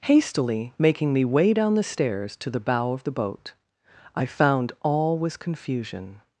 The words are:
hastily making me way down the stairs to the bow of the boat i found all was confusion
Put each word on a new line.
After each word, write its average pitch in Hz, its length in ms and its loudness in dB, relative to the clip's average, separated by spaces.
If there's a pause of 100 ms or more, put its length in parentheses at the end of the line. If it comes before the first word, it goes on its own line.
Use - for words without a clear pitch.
hastily 123 720 2
making 156 340 4
me 135 100 4
way 147 300 4
down 214 220 2
the 214 80 2
stairs 104 540 -4
to - 120 -8
the 120 100 -4
bow 123 320 -2
of 131 120 -6
the 143 80 -4
boat 117 420 -6 (640)
i 127 100 -2
found 131 560 2
all 156 380 0
was 165 180 -4
confusion 104 840 -8 (200)